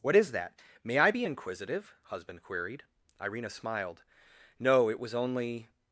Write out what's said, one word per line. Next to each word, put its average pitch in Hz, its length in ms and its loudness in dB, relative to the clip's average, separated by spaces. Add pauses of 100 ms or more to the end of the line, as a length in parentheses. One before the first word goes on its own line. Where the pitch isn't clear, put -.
'What 139 140 0
is 196 160 6
that? 87 280 -6 (240)
May 120 140 -2
I 175 140 6
be 240 160 -2
inquisitive?' 127 680 -6 (100)
husband 87 380 -12
queried. 95 420 -6 (360)
Irina 107 300 -6
smiled. 101 540 -6 (560)
'No, 127 300 6
it 110 100 -4
was 113 140 -8
only 120 540 -2 (240)